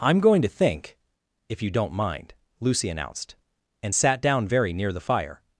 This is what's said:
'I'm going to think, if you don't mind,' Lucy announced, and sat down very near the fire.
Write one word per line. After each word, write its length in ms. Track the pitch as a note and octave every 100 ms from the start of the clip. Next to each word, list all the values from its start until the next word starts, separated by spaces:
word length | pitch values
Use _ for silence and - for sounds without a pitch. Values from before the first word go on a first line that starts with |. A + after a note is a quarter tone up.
'I'm 160 | B2+ F#3
going 220 | G#3+ G3+
to 60 | G#2+
think, 500 | - D#3+ D2+ - _ _ _ _ _ _
if 120 | A2
you 80 | G#2
don't 220 | A2 F#2+
mind,' 420 | F#2 G2+ D2 - - _ _
Lucy 300 | A#2+ B2 G2
announced, 440 | D#2+ C2+ - - - _ _ _ _
and 140 | G#2
sat 280 | - C#3+ C3
down 240 | C#3+ C3+
very 280 | G2 B2+ G#2
near 180 | E2+ G2+
the 80 | F2+
fire. 420 | - A#2+ D2+ C#2+ _